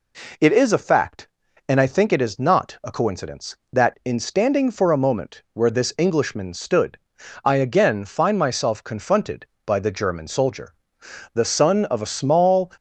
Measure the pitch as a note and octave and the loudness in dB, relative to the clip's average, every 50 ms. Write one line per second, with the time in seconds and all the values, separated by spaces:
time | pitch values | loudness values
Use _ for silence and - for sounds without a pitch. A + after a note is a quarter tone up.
0 | _ _ _ - - - - _ D#3 D3+ D#3 A3 C#4 A#3 F#3+ C#3+ - - E3 A#2 | _ _ _ -20 -20 -20 -2 _ 4 4 6 6 4 4 2 -2 2 2 2 2
1 | D#2 - _ - - _ _ _ _ _ _ _ _ - C3 C3+ C3+ C3 - - | 2 -2 _ -20 -20 _ _ _ _ _ _ _ _ 0 2 2 2 2 2 0
2 | G#3 G#3+ F#3 C#3+ B2 A2 - - B2+ D#3+ F#3 C3+ - - - - - A#2+ - - | 2 2 2 0 0 -4 -4 -2 0 0 0 0 -2 -6 -16 -14 -14 -12 -4 -2
3 | A#2+ G#2+ F#2 - - D2+ D2 C#2+ - - - _ _ _ - B2 A#2+ A2+ - _ | -2 -2 -2 -6 -10 -12 -12 -14 -16 -18 -18 _ _ _ 0 2 2 2 0 _
4 | _ B2 A#2+ A#2 - - _ F#3+ A3 C4+ C#4 C#4+ C4+ B3+ G#3 - G3 F3 D#3 C3+ | _ -4 -4 -4 -6 -2 _ 0 0 2 2 0 0 -2 0 0 2 2 2 2
5 | C3 C3+ B2 G2 D#2 - - - _ _ _ G#2 A#2 A#2+ G#2+ B2 B2 - - - | 2 0 0 -2 -6 -12 -16 -20 _ _ _ 0 0 2 2 0 -2 -2 -2 0
6 | E3 F#3+ E3 D3+ B2+ - - G#2+ F#2+ F2+ F2 - - - F#3 E3+ G#2 C2 - _ | 0 2 2 0 -2 -2 -4 -8 -10 -8 -10 -12 -4 0 0 0 0 -2 -6 _
7 | _ _ _ _ - - - - - C3+ C#3 C#3 C3+ A#2+ A2 F#3 G#3+ D#3+ A2 G2+ | _ _ _ _ -20 -20 -20 -2 0 0 2 2 0 2 2 2 2 2 0 -2
8 | G2+ G2+ - - D#3+ G3 G#3+ F#3+ D#3 C3 A#2+ - - A#2+ A2 - _ - A#2 G#2 | -6 -8 -2 0 0 0 2 0 0 -2 -2 -2 -2 -2 -4 -4 _ -10 -10 -10
9 | - - F#3 G#3+ - - D2+ - - _ _ _ _ - G#2 G2+ F#2+ G#2+ F#2+ - | -2 0 0 0 0 -4 -10 -12 -14 _ _ _ _ -2 -2 0 0 -4 -4 -2
10 | G#2+ F#2+ F2 E2 D#2 D#2 - - C3+ C3+ - - C2+ - _ _ _ _ _ _ | -2 -2 -2 -4 -10 -6 -2 -2 -2 -2 -2 -8 -18 -18 _ _ _ _ _ _
11 | - - - - - - _ A#2 A2+ - - - D3 D#3+ G3 G#3 G#3 - B2 G#2+ | -20 -20 -20 -20 -20 -6 _ -2 -2 0 2 2 4 4 4 2 0 -2 -2 -4
12 | G#2+ - - - C#3 C3 D3+ E3+ F3+ F#3 F#3 F#3 F#3 F3+ - _ | -4 -8 -8 -4 0 2 2 4 4 4 2 2 0 -4 -10 _